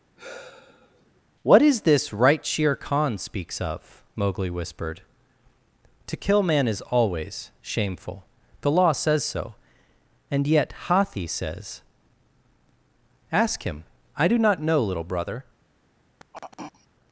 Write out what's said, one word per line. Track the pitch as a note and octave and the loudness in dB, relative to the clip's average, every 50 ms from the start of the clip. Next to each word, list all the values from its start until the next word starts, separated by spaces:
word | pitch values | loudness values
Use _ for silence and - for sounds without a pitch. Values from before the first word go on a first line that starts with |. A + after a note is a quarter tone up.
| _ _ _ _ - - - - - - - - - - - _ _ _ _ _ _ _ _ _ _ _ _ _ | _ _ _ _ -18 -16 -16 -16 -16 -18 -20 -20 -20 -20 -20 _ _ _ _ _ _ _ _ _ _ _ _ _
"What | _ B2+ E3 A3+ | _ 6 8 8
is | C#4+ D4+ C4+ G#3+ | 8 6 4 4
this | - E3 D3 C#3 - - | 4 4 4 4 2 -4
right | G#2+ G2+ A#2+ C3+ D#3+ D3+ - | 0 4 4 4 4 2 -2
Shere | - - - D3+ D3+ C3+ | -6 -2 0 0 0 0
Khan | - - - C#3+ D3 D3+ C#3 A2 | -2 -4 -2 -2 0 0 0 -2
speaks | F#2+ - - - G2 E2+ - - - | -4 -8 -8 -8 -8 -8 -6 -6 -6
of?" | F#2 E2 D#2+ F2+ _ - - - _ _ _ | -4 -4 -4 -6 _ -20 -20 -20 _ _ _
Mowgli | A2+ G2+ G2+ F#2 - F#2+ F2+ | -2 -2 -2 0 -2 -4 -2
whispered. | F2 F2 E2+ - - - F#2 D#2+ D#2+ - - _ _ _ _ _ _ _ _ _ _ _ _ _ _ _ _ _ _ _ _ | -2 -4 -6 -8 -8 -6 -6 -6 -6 -8 -16 _ _ _ _ _ _ _ _ _ _ _ _ _ _ _ _ _ _ _ _
"To | - - | -10 -10
kill | - - - G3+ G#3 | -6 0 2 2 2
Man | F#3+ F3 D#3 C#3+ C3 | 4 2 2 2 2
is | A#2 G#2 F#2 | 0 -2 -4
always, | - - B2+ B2 A#2 G2+ F2+ D#2+ D#2 F#2 - - - - _ _ | -6 -2 2 2 2 2 0 -4 -6 -8 -10 -14 -16 -18 _ _
shameful. | - - - A#2+ G#2 G2 F2+ - - - F2+ G2 - _ _ _ _ _ - - | -14 -6 -4 -2 -2 -2 -4 -8 -10 -12 -12 -12 -16 _ _ _ _ _ -20 -4
The | - C#3+ | -2 0
Law | D3+ F3 F#3 E3+ | 2 4 4 4
says | C#3+ - - D#3 D3+ D#3 | 2 2 0 0 0 0
so. | - - - E2 - - - _ _ _ _ _ _ _ _ _ _ _ _ _ _ _ | -2 -4 -6 -6 -6 -6 -12 _ _ _ _ _ _ _ _ _ _ _ _ _ _ _
And | C#3+ C#3 C#3 D3 | -2 -2 2 2
yet | D#3 D3+ - - - - - - | 2 2 2 0 -8 -18 -4 0
Hathi | F3 F#3+ G3 - - - F2 E2 | 0 0 0 0 -4 -8 -6 -6
says" | - - - D#2 E2 F#2 G2 - - - _ _ _ _ _ _ _ _ _ _ _ _ _ _ _ _ _ _ _ _ _ _ _ _ _ _ _ _ _ _ | -6 -6 -6 -6 -6 -8 -12 -14 -16 -18 _ _ _ _ _ _ _ _ _ _ _ _ _ _ _ _ _ _ _ _ _ _ _ _ _ _ _ _ _ _
"Ask | E3 F3+ A3+ G#3+ - - | 0 0 0 0 -2 -6
him. | - F#2 D#2 D#2 D#2+ _ _ _ _ _ _ | -6 -6 -6 -6 -12 _ _ _ _ _ _
I | - D3 | 0 0
do | F3+ A#3 | 2 2
not | A#3 A3 G#3+ F#3+ D3+ | 2 2 2 0 0
know, | D3+ D#3 D#3+ D3 | 0 0 2 2
Little | A#2 G2 F#2 E2+ E2 | 2 0 -2 -4 -4
Brother. | F2 F#2 F2 F2 G2 G#2 B2+ - _ _ _ _ _ _ _ _ _ _ _ _ _ _ _ - _ _ D#3+ - - - - C#4+ - _ _ _ _ _ _ _ _ | -4 -4 -4 -4 -4 -8 -10 -12 _ _ _ _ _ _ _ _ _ _ _ _ _ _ _ -20 _ _ -20 -20 -18 -16 -16 -16 -16 _ _ _ _ _ _ _ _